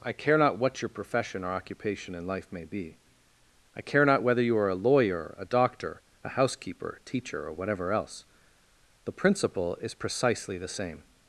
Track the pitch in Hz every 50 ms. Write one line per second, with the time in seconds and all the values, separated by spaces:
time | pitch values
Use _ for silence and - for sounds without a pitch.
0 | - 123 107 - - 147 151 156 151 139 90 101 123 135 - - 120 110 - -
1 | 98 - - 120 113 - - 98 92 90 92 95 - - 98 - - 107 101 -
2 | - - 90 85 85 92 95 95 - _ 101 87 82 80 98 104 90 80 - _
3 | _ _ _ _ _ _ _ _ _ _ _ _ _ _ _ - - - - 143
4 | 143 143 139 110 107 123 123 120 120 117 117 107 104 98 92 92 98 123 143 143
5 | 120 98 90 85 80 78 - - 95 - - 123 127 123 - - - 80 82 -
6 | _ _ _ _ - - - 120 135 123 - - - - - _ - - - -
7 | _ - - 127 - - - 78 73 78 78 82 92 104 107 92 90 90 104 107
8 | 78 - - - - _ _ _ _ _ _ _ _ _ _ _ _ _ _ _
9 | _ 113 - - - 190 202 - - 104 - 98 90 87 - - - 113 - _
10 | - 104 - - - 123 107 - - - 98 87 90 90 - - 98 87 78 80
11 | - _ _ _ _